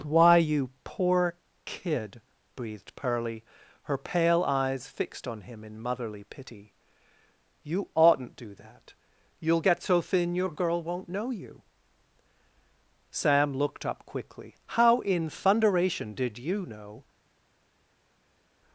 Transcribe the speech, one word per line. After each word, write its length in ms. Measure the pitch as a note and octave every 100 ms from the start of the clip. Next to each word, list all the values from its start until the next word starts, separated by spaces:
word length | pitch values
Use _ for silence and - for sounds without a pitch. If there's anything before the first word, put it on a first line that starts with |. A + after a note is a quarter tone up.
"Why, 340 | D3 D#3+ E3+ F3
you 340 | D#3 D3+ C3 _
poor 520 | - - F3+ F3+ F3 - _ _
kid," 560 | - - F#3 C#3 G#2 A2+ _ _ _
breathed 400 | - A#2 G#2 -
Pearlie, 480 | - B2+ A#2+ A#2 A2+ _ - - _
her 140 | - C3+
pale 460 | - F3 E3+ E3+
eyes 440 | F3 C#3 C3 C3+ -
fixed 400 | - F3+ - C3+
on 140 | A2
him 220 | G2 A2
in 160 | G#2+ G#2+
motherly 440 | A#2+ B2+ A#2 G#2
pity. 500 | G2+ - C3 G#2 G#2 _ _ _ _ _ _ _ _ _
"You 260 | D3 F3+ -
oughtn't 400 | - E3 C#3 B2
do 200 | - A2+
that. 380 | G2+ A2+ A#2+ - - _ _ _ _
You'll 220 | D#3+ E3
get 220 | F#3+ E3+
so 200 | - F3
thin 320 | E3+ F#3 F3
your 160 | F3 F#3
girl 320 | D3+ F3 E3+
won't 260 | D#3+ F3+ F#3
know 220 | F#3+ A#3+
you." 320 | A3 B2 - _ _ _ _ _ _ _ _ _ _ _ _ _ _ _
Sam 420 | - D#3 C#3+ D3
looked 300 | C3+ C#3+ -
up 220 | C3 - -
quickly. 500 | C3 - - G#2 _ -
"How 340 | - A#3 B3
in 300 | G3+ F3+ D#3+
thunderation 840 | - F#3+ A3 A3 F3+ F#3 - G#2+
did 240 | G#2+ B2 A2
you 280 | C3+ G3+ E3
know 380 | G#2+ G#2 A2+ - _ _ _ _ _ _ _ _ _ _ _ _ _ _ _ _